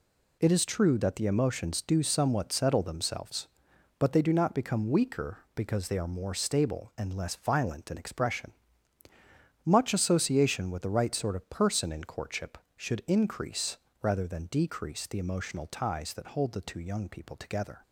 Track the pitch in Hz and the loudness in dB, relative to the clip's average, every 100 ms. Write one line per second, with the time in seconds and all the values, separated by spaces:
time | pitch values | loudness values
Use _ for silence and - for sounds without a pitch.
0 | _ _ _ _ 165 175 - - 196 117 | _ _ _ _ 4 4 2 4 4 6
1 | 98 - 107 101 131 - 85 - - 160 | 2 2 2 4 2 0 -2 -4 2 2
2 | 147 - 139 113 - - 135 117 87 80 | 2 2 2 0 -2 2 4 4 2 -4
3 | - - - - - _ _ _ _ _ | -4 -6 -8 -10 -10 _ _ _ _ _
4 | 135 160 151 165 170 - - 113 110 156 | 2 4 4 2 2 -2 -2 -2 2 2
5 | 254 - 73 - _ - 104 107 92 98 | 0 -4 -8 -10 _ -6 -2 -2 0 -2
6 | 87 90 98 95 - 143 143 - - - | -2 -4 -4 -4 0 2 0 -2 -10 -8
7 | 98 92 87 - - 143 110 73 - 78 | -4 -4 -4 -4 0 2 0 -4 -10 -10
8 | - - 123 - - _ _ _ _ _ | -10 -2 -2 -2 -10 _ _ _ _ _
9 | - _ _ - _ _ 156 208 247 196 | -20 _ _ -20 _ _ 4 4 4 0
10 | - 170 - 135 139 - 92 90 95 110 | 4 4 4 4 4 2 -4 -4 0 2
11 | 120 - 110 92 _ - 208 - 85 78 | 2 0 -2 -4 _ 2 2 2 -2 -6
12 | 78 - - - 80 - _ _ - 113 | -8 -8 -6 -8 -10 -16 _ _ -4 -4
13 | - 202 214 - 151 - - - _ _ | 2 2 2 -2 -6 -4 -6 -8 _ _
14 | 107 98 90 85 82 143 87 - 78 - | 0 0 -2 -6 -2 0 0 -2 -8 -8
15 | - 101 90 95 - 87 76 - 120 78 | -6 -4 -2 -4 -4 -8 -8 -4 -4 -4
16 | 76 - - - 135 104 - 85 85 104 | -6 -10 -8 -2 -2 -4 -8 -10 -6 -6
17 | 95 - - 76 - 104 104 - _ | -6 -10 -14 -16 -6 -6 -6 -10 _